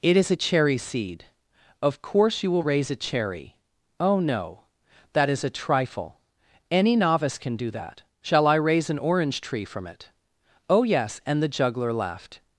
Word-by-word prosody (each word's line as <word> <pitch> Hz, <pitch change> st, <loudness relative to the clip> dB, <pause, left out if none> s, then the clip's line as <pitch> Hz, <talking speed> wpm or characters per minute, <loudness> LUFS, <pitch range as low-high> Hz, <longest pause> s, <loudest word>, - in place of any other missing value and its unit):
"It 175 Hz, +2 st, +5 dB
is 190 Hz, -1 st, +4 dB
a 180 Hz, -, +1 dB
cherry 150 Hz, -6 st, +3 dB
seed; 95 Hz, -10 st, -7 dB, 0.5 s
of 145 Hz, 0 st, -1 dB
course 215 Hz, +2 st, +2 dB
you 195 Hz, -, -1 dB
will 175 Hz, -1 st, +1 dB
raise 145 Hz, -2 st, 0 dB
a 140 Hz, -, -3 dB
cherry." 105 Hz, -7 st, -5 dB, 0.4 s
"Oh 195 Hz, +3 st, +3 dB
no; 125 Hz, -, -3 dB, 0.5 s
that 145 Hz, -2 st, +3 dB
is 140 Hz, 0 st, -2 dB
a 140 Hz, -, -2 dB
trifle; 130 Hz, -2 st, -3 dB, 0.5 s
any 195 Hz, +7 st, +4 dB
novice 165 Hz, -, +2 dB
can 125 Hz, 0 st, -6 dB
do 115 Hz, 0 st, -5 dB
that. 115 Hz, -, -11 dB, 0.2 s
Shall 150 Hz, -1 st, +4 dB
I 150 Hz, -, +6 dB
raise 160 Hz, 0 st, +2 dB
an 155 Hz, -3 st, -2 dB
orange 155 Hz, -2 st, 0 dB
tree 100 Hz, -3 st, -6 dB
from 95 Hz, -3 st, -11 dB
it?" 85 Hz, -, -17 dB, 0.6 s
"Oh 205 Hz, +6 st, +6 dB
yes!" 130 Hz, -, -1 dB
and 145 Hz, +1 st, 0 dB
the 155 Hz, -2 st, -1 dB
juggler 125 Hz, -3 st, -1 dB
laughed. 115 Hz, -1 st, -7 dB
145 Hz, 175 wpm, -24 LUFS, 125-170 Hz, 0.6 s, I